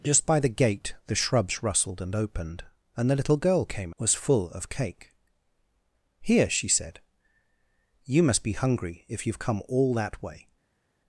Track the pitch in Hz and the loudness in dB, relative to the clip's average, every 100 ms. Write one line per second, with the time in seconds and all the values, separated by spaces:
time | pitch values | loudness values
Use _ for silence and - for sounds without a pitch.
0 | 143 147 - 156 135 107 123 101 - - | 2 2 4 2 2 4 2 2 -6 -12
1 | - 107 - 123 95 - 110 90 95 90 | -4 -2 2 2 2 -2 0 0 -2 -4
2 | 92 92 107 - 80 85 - _ _ - | -4 -4 -4 -4 -8 -10 -16 _ _ -2
3 | 123 139 - 151 180 185 113 - 87 - | 0 2 2 2 4 0 -2 -6 -8 -4
4 | 110 - - 127 87 95 - - 110 - | -2 0 2 2 2 -8 -8 -6 -6 -8
5 | - _ _ _ _ _ _ _ _ _ | -20 _ _ _ _ _ _ _ _ _
6 | _ _ - 226 117 - 104 - 80 - | _ _ 2 4 4 0 0 -2 -2 -16
7 | _ _ _ _ _ _ _ _ _ _ | _ _ _ _ _ _ _ _ _ _
8 | - 139 165 107 110 98 131 123 87 82 | 0 4 4 2 -2 -2 0 0 -2 -12
9 | _ 113 113 101 - 104 - 127 131 117 | _ -6 -6 -4 -4 -4 -2 0 0 0
10 | 104 - - - _ _ _ _ _ _ | -4 -8 -14 -14 _ _ _ _ _ _